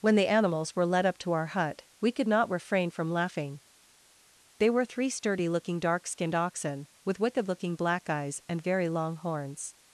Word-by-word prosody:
When 220 0 +6
the 200 -3 +6
animals 170 -7 +3
were 180 -1 +3
led 180 +1 +3
up 185 -1 +2
to 175 - -3
our 160 -1 +1
hut, 165 -2 -2 0.2
we 225 +2 +4
could 270 0 -1
not 220 +1 +4
refrain 180 0 0
from 165 -1 -4
laughing. 165 -5 -2 1.0
They 215 - +5
were 245 +2 +4
three 250 +2 -2
sturdy 200 -7 0
looking 170 +1 -1
dark 175 +1 0
skinned 175 -2 -2
oxen, 155 -4 -2 0.2
with 195 0 -2
wicked 235 -1 +1
looking 180 -2 -3
black 175 +1 0
eyes 145 -2 -3
and 170 -1 -3
very 185 0 +1
long 165 0 -2
horns. 150 -3 -6
175 Hz, 195 wpm, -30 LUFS, 165-195 Hz, 1.0 s, When